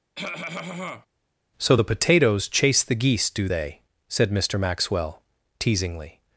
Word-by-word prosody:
"So - - +4
the - - +2
potatoes 110 - +3
chase 135 -3 +4
the 130 - -2
geese, 120 -1 +1
do 100 -2 -4
they," 80 -6 -5 0.3
said - - +1
Mister 100 0 -1
Maxwell, 90 -4 -3 0.4
teasingly. 90 -8 -3
100 Hz, 115 wpm, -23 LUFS, 90-115 Hz, 0.4 s, So